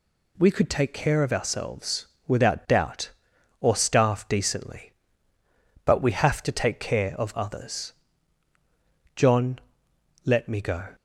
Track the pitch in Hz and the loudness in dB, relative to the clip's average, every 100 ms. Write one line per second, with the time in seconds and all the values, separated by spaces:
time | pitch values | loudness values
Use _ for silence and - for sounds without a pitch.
0 | _ _ _ - 185 - 175 - 143 - | _ _ _ 2 2 2 -2 0 -4 -2
1 | 156 151 135 113 - - - - - - | -2 0 0 -2 -4 -8 -8 -10 -8 -8
2 | - _ - 123 117 82 - 110 80 - | -10 _ -2 4 4 2 2 2 2 -8
3 | - _ _ _ _ _ 120 110 - 123 | -14 _ _ _ _ _ 0 2 2 2
4 | 110 101 - 104 - - - - - _ | 2 -2 -4 -2 -2 -6 -10 -18 -20 _
5 | _ _ _ _ _ _ _ _ - 120 | _ _ _ _ _ _ _ _ 0 2
6 | 127 - 147 - - - 123 - - 117 | 2 2 0 0 -6 -2 -4 -4 -2 -2
7 | 95 - 110 113 101 - - - - _ | -2 -4 -6 -6 -8 -10 -12 -12 -12 _
8 | _ _ _ _ _ _ _ _ _ _ | _ _ _ _ _ _ _ _ _ _
9 | _ - 135 120 127 127 _ _ _ _ | _ 2 4 4 0 -6 _ _ _ _
10 | _ _ - 120 - 107 101 85 95 - | _ _ 0 0 0 -6 -4 -6 -8 -18